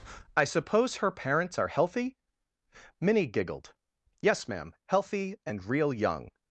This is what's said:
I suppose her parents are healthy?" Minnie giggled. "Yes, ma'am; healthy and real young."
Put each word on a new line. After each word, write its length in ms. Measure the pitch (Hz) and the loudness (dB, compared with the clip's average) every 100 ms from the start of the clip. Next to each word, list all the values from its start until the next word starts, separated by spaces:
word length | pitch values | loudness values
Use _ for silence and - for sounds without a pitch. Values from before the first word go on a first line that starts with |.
| - - - | -16 -18 -2
I 100 | - | 0
suppose 500 | 143 170 - 214 254 | 2 0 2 2 2
her 160 | - 196 | 0 -4
parents 480 | - 131 147 180 - | -2 0 0 0 -2
are 80 | 92 | 0
healthy?" 500 | - 175 247 247 _ _ _ _ _ _ - - _ | 2 0 0 -4 _ _ _ _ _ _ -20 -20 _
Minnie 280 | 175 220 147 | 2 2 2
giggled. 460 | 104 85 71 - _ _ _ _ _ | 0 -2 -6 -12 _ _ _ _ _
"Yes, 260 | 190 202 - | 2 2 -2
ma'am; 260 | 95 76 _ - | -8 -8 _ 0
healthy 480 | 190 196 202 190 196 | 0 2 -4 -4 -6
and 180 | - 104 | -8 -6
real 300 | 95 139 147 | -2 0 2
young." 380 | 117 101 78 57 _ _ | 2 0 0 -8 _ _